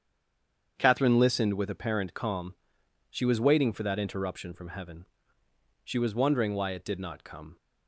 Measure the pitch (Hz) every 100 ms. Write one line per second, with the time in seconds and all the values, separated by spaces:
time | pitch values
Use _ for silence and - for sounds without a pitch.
0 | _ _ _ _ _ _ _ - 131 123
1 | 127 120 123 - 104 98 98 95 117 107
2 | 92 - 117 95 90 - _ _ _ _
3 | _ - 123 113 123 151 131 104 101 98
4 | 104 98 95 - 90 87 87 98 87 82
5 | 90 _ _ _ _ _ _ _ - 123
6 | 117 104 143 135 107 101 95 92 - 92
7 | 92 78 - 78 78 87 _ _